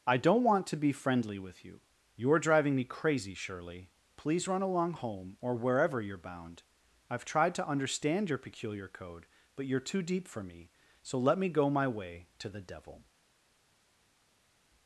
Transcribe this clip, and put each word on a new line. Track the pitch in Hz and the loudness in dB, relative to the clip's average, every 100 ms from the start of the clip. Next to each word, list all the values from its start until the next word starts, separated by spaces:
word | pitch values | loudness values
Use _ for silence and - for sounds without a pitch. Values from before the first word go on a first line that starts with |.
| - | 2
"I | 127 | 4
don't | 156 226 | 6 6
want | 240 196 175 | 6 4 2
to | 156 | 0
be | 143 | 0
friendly | 135 135 127 107 101 | 2 2 2 0 -8
with | 95 - | -10 -16
you. | 98 92 _ _ _ | -20 -20 _ _ _
You're | - 123 160 | -4 2 4
driving | 151 156 143 | 6 6 6
me | 135 | 0
crazy, | 127 - 160 139 98 | -2 -2 0 0 -4
Shirley. | 87 - 92 87 87 92 _ _ - | -10 -10 -10 -10 -14 -16 _ _ -8
Please | 147 170 185 | -2 0 0
run | 190 | 0
along | 190 180 170 | 0 0 0
home, | 156 117 98 92 98 | -2 -6 -6 -12 -6
or | 123 | -4
wherever | 123 123 127 165 127 | 0 2 4 4 0
you're | 101 98 | -6 -8
bound. | 92 87 85 85 _ _ _ _ _ | -12 -12 -14 -16 _ _ _ _ _
I've | 120 | -8
tried | - 156 170 180 | -2 2 2 2
to | 165 | -2
understand | 139 135 - 147 180 202 | -2 -2 -2 0 0 0
your | 131 | -4
peculiar | 113 - 110 104 95 | -6 -10 -8 -8 -10
code, | - 90 85 - _ _ - | -14 -14 -14 -18 _ _ -10
but | 139 | 0
you're | 131 | 0
too | 127 196 | 0 -4
deep | 175 185 185 | -2 -4 -4
for | 113 | -10
me; | 92 85 82 _ _ _ | -10 -14 -20 _ _ _
so | - 131 | -6 2
let | 127 185 | 4 4
me | 185 | 4
go | 156 143 | 4 4
my | 139 135 | 4 0
way | 107 90 87 87 _ | -2 -8 -12 -18 _
to | 104 | -10
the | 101 | -10
devil. | 90 80 78 - - _ _ _ _ _ _ _ _ _ _ _ _ _ _ _ _ _ | -12 -14 -14 -18 -20 _ _ _ _ _ _ _ _ _ _ _ _ _ _ _ _ _